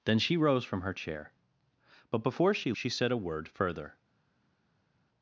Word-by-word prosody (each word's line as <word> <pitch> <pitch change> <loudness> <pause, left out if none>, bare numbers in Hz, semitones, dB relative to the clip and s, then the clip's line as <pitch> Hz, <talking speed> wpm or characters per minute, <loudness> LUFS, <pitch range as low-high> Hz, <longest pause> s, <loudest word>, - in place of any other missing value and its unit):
Then 110 +1 +5
she 170 +10 +3
rose 140 -6 +4
from 100 -6 -4
her 95 0 -4
chair; 75 -4 -8 0.8
but 115 -2 -2
before 170 +10 +4
she 205 -1 -1
she 125 - -3
said 125 0 +1
a 120 -4 -1
word 80 -2 -6
further. - - -4
120 Hz, 160 wpm, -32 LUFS, 90-135 Hz, 0.8 s, Then